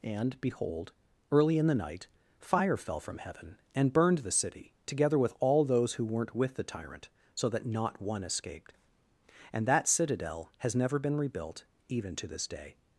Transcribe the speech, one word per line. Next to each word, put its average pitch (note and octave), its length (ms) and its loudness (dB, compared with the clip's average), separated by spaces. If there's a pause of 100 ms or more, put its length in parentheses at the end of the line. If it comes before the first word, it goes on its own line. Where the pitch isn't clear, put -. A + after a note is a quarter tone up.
And, A2+ 380 -2
behold, E2+ 520 -4 (380)
early D3+ 260 6
in D#3 100 4
the D#3 80 4
night, F2 320 -4 (320)
fire F#3+ 380 2
fell - 220 -6
from - 200 -10
heaven, - 400 -14 (160)
and C3 180 4
burned E3+ 260 6
the G2 120 -6
city, - 420 -4 (120)
together D3 340 2
with A#2+ 200 2
all C#3 240 4
those B2 300 2
who A#2+ 120 -2
weren't A2+ 300 -4
with B2+ 200 -2
the - 80 -6
tyrant, D2+ 460 -12 (260)
so B2 140 0
that A2 160 -4
not A2+ 360 -2
one G2+ 220 -4
escaped; - 500 -8 (800)
and A2 140 0
that D3 200 4
citadel F2 720 -2
has A2 160 -2
never B2+ 240 2
been D3 180 -2
rebuilt G#2 480 -6 (220)
even G#2 280 -4
to - 120 -8
this D#2 200 -8
day. D2 300 -12 (220)